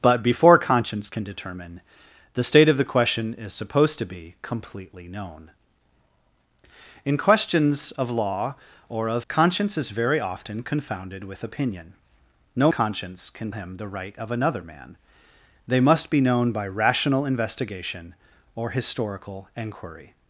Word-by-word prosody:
But 125 -2 +5
before 165 +9 +8
conscience 110 -4 0
can 110 - -6
determine, 90 -3 -12 0.5
the 125 - -1
state 155 +5 +8
of 155 - +4
the 140 - +2
question 115 -2 +1
is 105 -5 -10
supposed 145 +8 +1
to - - -3
be 90 -1 -15
completely 95 -6 -11
known. 90 -4 -13 1.5
In 140 +1 +1
questions 150 -7 +3
of 130 -2 -2
law, 110 -5 -3 0.3
or 115 -1 -4
of 115 +1 -2
conscience 180 +4 +2
is 140 -7 -3
very 120 +8 0
often 105 +3 -7
confounded 105 -7 -7
with 95 +2 -14
opinion. 110 - -6 0.6
No 145 +6 +5
conscience 100 - -2
can 110 -2 -9
him 95 -3 -11
the 105 +1 -10
right 100 0 -10
of 115 +1 -10
another 125 - -1
man; 85 -2 -19 0.7
they 130 +2 +2
must 160 +4 +4
be 150 -3 +3
known 120 -2 +3
by 105 -2 -5
rational 125 +7 +2
investigation 105 -8 -5 0.4
or 115 0 -5
historical 100 -6 -5
enquiry. 100 -8 -12
115 Hz, 140 wpm, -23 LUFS, 95-135 Hz, 1.5 s, before